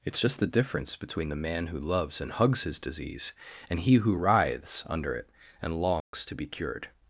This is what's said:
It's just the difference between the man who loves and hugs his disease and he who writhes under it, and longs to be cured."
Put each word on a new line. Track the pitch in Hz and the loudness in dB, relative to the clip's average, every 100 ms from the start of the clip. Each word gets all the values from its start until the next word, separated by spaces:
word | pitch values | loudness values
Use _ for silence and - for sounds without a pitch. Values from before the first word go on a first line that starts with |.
It's | - - | -2 0
just | 120 - | 0 2
the | 92 | 2
difference | 113 131 76 - | 2 0 -4 -4
between | - - - 78 | -8 -6 -4 -4
the | |
man | 73 78 82 85 | -2 -2 -2 -4
who | 80 | -4
loves | 76 90 78 - | 0 0 0 -2
and | 78 | -4
hugs | - 123 131 | 2 4 4
his | - - | 2 -2
disease | - 76 - - - - - - - | -6 -6 -8 -6 -6 -6 -20 -20 -4
and | 85 | 0
he | 90 | 6
who | 127 107 | 6 6
writhes | 90 90 107 73 62 - - - | 2 4 4 4 -2 -6 -8 -4
under | 80 71 | -4 -2
it, | 60 - _ - - | -6 -8 _ -20 -8
and | - 82 | -4 0
longs | 87 85 - - - | 0 0 -2 -6 -6
to | |
be | - | -6
cured." | - - 76 - - _ | -8 -6 -6 -6 -12 _